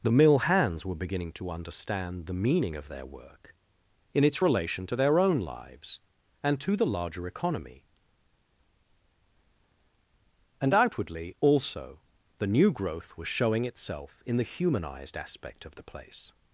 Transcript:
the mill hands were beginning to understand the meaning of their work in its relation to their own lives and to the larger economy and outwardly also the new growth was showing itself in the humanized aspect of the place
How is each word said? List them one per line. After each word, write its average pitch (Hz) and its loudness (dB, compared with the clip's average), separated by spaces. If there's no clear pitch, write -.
the 113 4
mill 143 8
hands 123 2
were 92 -4
beginning 87 -4
to 90 -8
understand 87 -6
the 87 -6
meaning 104 0
of 73 -10
their 67 -12
work - -18
in 139 4
its 147 4
relation 95 2
to 123 -2
their 143 4
own 185 4
lives 64 -10
and 143 0
to 202 0
the 208 2
larger 87 -2
economy 82 -6
and 139 4
outwardly 90 0
also 135 2
the 104 0
new 156 6
growth 85 -6
was 82 -10
showing 117 0
itself - -8
in 120 0
the 120 2
humanized 80 -2
aspect - -12
of - -16
the - -18
place - -14